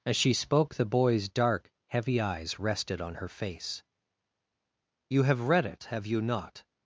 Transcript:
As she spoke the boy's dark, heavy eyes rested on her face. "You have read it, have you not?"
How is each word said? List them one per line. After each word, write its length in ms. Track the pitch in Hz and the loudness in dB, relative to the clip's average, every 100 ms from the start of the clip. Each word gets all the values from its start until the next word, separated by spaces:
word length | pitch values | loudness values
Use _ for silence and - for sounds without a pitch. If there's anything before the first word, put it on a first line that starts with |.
As 100 | - | 0
she 180 | 117 135 | 2 2
spoke 420 | 117 - 143 151 | 2 2 2 2
the 100 | - | -2
boy's 440 | 113 123 127 117 98 | 0 2 4 2 0
dark, 420 | - 120 101 _ _ _ | 0 2 0 _ _ _
heavy 320 | 123 117 120 | -4 0 0
eyes 380 | 104 85 82 - | 0 -4 -8 -4
rested 440 | 104 104 - 90 | -2 -2 -4 -4
on 140 | 85 | -6
her 120 | 85 90 | -8 -10
face. 560 | - 104 85 - - _ _ _ _ _ _ _ _ _ _ _ _ _ | -8 -8 -8 -12 -12 _ _ _ _ _ _ _ _ _ _ _ _ _
"You 140 | 135 | 2
have 180 | 135 127 | 4 2
read 240 | 117 180 | 4 2
it, 200 | 110 - | 2 -8
have 220 | - 113 101 | -8 -8 -2
you 140 | 110 | -2
not?" 420 | 113 117 - - _ _ | 0 -2 -4 -14 _ _